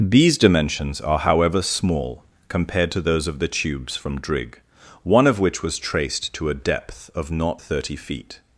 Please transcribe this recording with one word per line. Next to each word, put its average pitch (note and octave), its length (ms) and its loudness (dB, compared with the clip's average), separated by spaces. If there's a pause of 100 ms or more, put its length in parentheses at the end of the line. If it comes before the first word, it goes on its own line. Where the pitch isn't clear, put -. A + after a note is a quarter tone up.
These C#3 360 6
dimensions D2+ 600 4
are D2+ 200 0
however E2+ 420 2
small, D#2 600 -2 (260)
compared F2 440 -2
to G2 80 -2
those D#2+ 260 0
of D2+ 100 -6
the D#2+ 100 -2
tubes C#2 480 -6
from C#2 240 -6
Drigg, B1+ 380 -6 (460)
one A#2 240 6
of A2+ 120 2
which F#2 220 2
was E2 160 -6
traced - 560 -6
to D#2 160 -4
a D2 60 -2
depth - 580 -6
of D#2 160 -6
not E2 320 -2
thirty - 400 -6
feet. - 460 -12 (160)